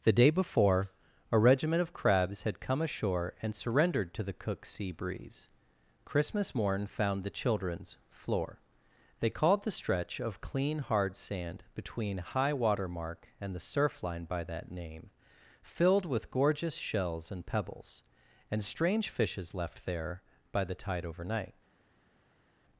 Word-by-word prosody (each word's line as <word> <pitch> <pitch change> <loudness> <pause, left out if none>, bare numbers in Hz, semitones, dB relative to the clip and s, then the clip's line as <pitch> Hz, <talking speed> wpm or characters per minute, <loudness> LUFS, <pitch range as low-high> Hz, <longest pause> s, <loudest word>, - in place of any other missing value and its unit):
The 110 - +7
day 120 +8 +9
before, 100 - +4 0.4
a 115 - +6
regiment 135 +9 +6
of 175 -1 -1
crabs 100 +1 +3
had 105 -1 -2
come 130 +4 0
ashore 95 - -1
and 110 -1 -2
surrendered 115 - +2
to 110 - -2
the 100 0 -5
cook - - -6
Sea 95 -3 -2
Breeze. 85 - -7 0.6
Christmas 150 +3 +1
morn 100 -3 +1
found 100 -2 -1
the 100 - -5
children's 95 -9 -1
"floor" - - -3 0.6
they 115 - +2
called 195 - +4
the 215 - -1
stretch 90 - -1
of 115 -7 -4
clean, 145 +3 -1
hard 100 -8 +1
sand 90 -3 -4
between 105 -5 -4
high 130 +11 +1
water 105 -8 +2
mark 85 -1 -7
and 100 -2 -5
the 90 - -5
surf 145 -2 +1
line 85 -1 -4
by 85 0 -3
that - - -8
name 80 -3 -10 0.5
filled 185 +2 +4
with 130 -9 -2
gorgeous 150 +4 +2
shells 85 -5 -2
and 90 -3 -8
pebbles, - - -5 0.5
and 105 0 0
strange 175 - +3
fishes 95 -5 -2
left 85 -2 -6
there 90 0 -4 0.3
by 100 - +2
the 95 0 -4
tide 90 -2 -4
overnight. 90 +6 -5
100 Hz, 150 wpm, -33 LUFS, 90-135 Hz, 0.6 s, day